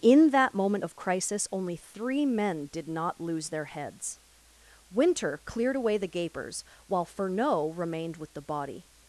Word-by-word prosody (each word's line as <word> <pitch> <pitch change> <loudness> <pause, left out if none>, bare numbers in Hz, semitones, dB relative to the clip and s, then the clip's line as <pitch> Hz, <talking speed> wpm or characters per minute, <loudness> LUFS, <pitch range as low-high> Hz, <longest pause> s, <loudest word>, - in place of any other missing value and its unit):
In 290 +7 +10
that 265 -5 +6
moment 195 0 +2
of 170 -1 -6
crisis 190 +2 0
only 185 -3 -3
three 255 - -2
men 205 - 0
did 165 -1 -8
not 160 +2 -3
lose 165 -1 -4
their 155 -2 -4
heads. 145 -1 -8 0.7
Winter 290 - +3
cleared 250 +3 0
away 225 -5 +2
the 195 -2 -3
gapers, 170 -1 -5 0.2
while 180 -3 +1
Furneaux 190 - 0
remained 165 -1 -4
with 155 -1 -13
the 145 - -11
body. 140 - -7
185 Hz, 160 wpm, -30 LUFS, 160-225 Hz, 0.7 s, In